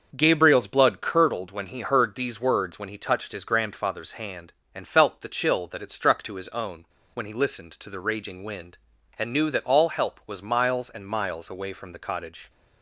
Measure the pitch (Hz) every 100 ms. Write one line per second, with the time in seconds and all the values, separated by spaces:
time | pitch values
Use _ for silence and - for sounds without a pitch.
0 | _ 131 156 160 156 131 107 135 131 95
1 | - 165 160 101 92 101 98 127 104 135
2 | 113 98 123 110 127 113 92 - 98 101
3 | - 123 - 104 - 113 110 - 101 90
4 | 80 - 107 90 85 _ _ 95 92 160
5 | 143 _ - - 170 107 87 87 101 -
6 | 147 - - 95 92 117 107 82 _ _
7 | _ - 107 110 139 - 85 - - 95
8 | 98 110 98 92 101 98 85 - _ _
9 | _ - 113 131 156 127 - 139 165 -
10 | 117 - - 98 101 120 127 127 123 110
11 | 98 110 98 82 82 92 98 92 92 87
12 | - 90 82 - - _ _ _